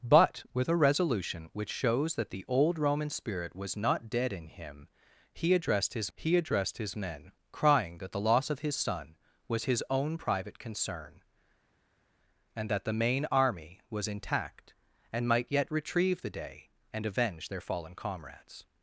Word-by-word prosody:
But, 120 - +7
with 125 0 0
a 170 - +3
resolution 140 - +2
which 105 +1 -5
shows 135 +7 +1
that 115 - -3
the 95 - -7
old 150 +6 +3
Roman 150 0 +1
spirit 90 -11 -4
was 95 -1 -4
not 115 +1 +1
dead 120 +1 0
in 85 -4 -8
him, 75 -3 -13 0.4
he 170 +2 +2
addressed 105 - +2
his 110 -6 -2
he 165 +2 +1
addressed 155 - +1
his 105 -4 -4
men, 85 -8 -7 0.2
crying 120 - +4
that 95 0 -9
the 100 - -3
loss 115 +8 +3
of 145 - -3
his 150 -2 -1
son 80 -2 -3 0.3
was 115 0 -1
his 125 -3 +1
own 140 +4 +1
private 95 -11 -2
concern, 110 -4 -5 1.3
and 110 -1 -4
that 100 -2 0
the 110 - -1
main 120 +6 +2
army 95 -10 +1
was 105 -1 -2
intact, 105 -1 -4 0.4
and 120 +1 -1
might 120 +2 +2
yet 140 0 +2
retrieve 175 +4 +1
the - - -5
day - - -10 0.2
and 110 0 -3
avenge 105 -5 -1
their - - -5
fallen 85 0 -6
comrades. 95 -6 -9
115 Hz, 170 wpm, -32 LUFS, 95-140 Hz, 1.3 s, But